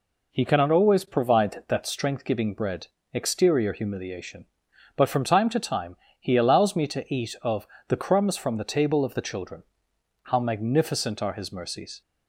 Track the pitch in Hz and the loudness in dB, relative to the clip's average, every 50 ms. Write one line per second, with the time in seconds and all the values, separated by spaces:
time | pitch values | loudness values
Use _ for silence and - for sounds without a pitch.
0 | _ _ _ _ _ _ _ - 123 - 151 147 139 147 160 175 208 214 202 185 | _ _ _ _ _ _ _ -2 2 4 4 4 4 4 4 4 6 6 4 2
1 | - _ - 143 127 120 120 110 107 98 - - - - 104 104 - - - - | 0 _ -2 -2 4 4 4 4 4 2 -2 -10 -4 -4 -4 -2 -2 -6 -6 -4
2 | - 139 139 127 - - 127 113 113 107 95 - 110 98 90 85 - _ _ _ | -4 -4 -4 -4 -2 -4 -2 -2 -2 -4 -4 -4 -4 -4 -4 -6 -10 _ _ _
3 | _ _ - 123 - - - - 185 180 160 131 110 101 95 - 110 101 101 92 | _ _ -8 -6 -4 -4 0 2 4 4 4 4 0 0 -2 -4 -6 -6 -6 -6
4 | 92 92 92 90 - - - 87 - _ _ _ _ _ _ _ - _ _ - | -8 -10 -10 -10 -12 -14 -18 -18 -20 _ _ _ _ _ _ _ -20 _ _ 0
5 | 139 - - 143 127 - 170 190 226 233 - 233 - - - 95 87 87 90 _ | 0 2 2 -2 2 4 4 4 4 2 -2 -4 -4 -4 -6 -6 -6 -8 -14 _
6 | _ _ _ _ _ - 123 120 117 123 139 170 208 196 - 175 151 139 - 139 | _ _ _ _ _ 2 2 4 6 6 6 4 4 2 0 -4 -4 -4 -4 -10
7 | - - 143 131 117 110 - - - 123 110 104 - _ - - _ _ - - | -6 -4 -4 -4 -4 -6 -10 -8 -4 -4 -4 -4 -6 _ -20 -20 _ _ -4 -4
8 | - - 185 202 202 202 180 - - 131 117 107 104 - - 147 151 147 156 147 | 2 2 2 2 2 0 -2 -2 -4 -4 -4 -4 -6 -4 -2 -2 0 2 2 0
9 | 139 120 - 123 - - - 98 90 - - - _ _ _ _ _ _ _ _ | 0 0 -4 -6 -8 -6 -8 -8 -8 -8 -12 -18 _ _ _ _ _ _ _ _
10 | _ _ _ _ _ - - 123 120 120 113 104 110 117 131 156 156 - - - | _ _ _ _ _ -2 -2 -2 0 -2 -4 -4 -2 0 2 2 2 0 -4 -4
11 | - 120 104 - 110 98 95 107 95 - 98 92 85 - - - - - - - | -4 -4 -4 -4 -6 -6 -6 -6 -10 -10 -10 -10 -10 -10 -12 -12 -14 -16 -18 -20
12 | _ _ _ _ _ | _ _ _ _ _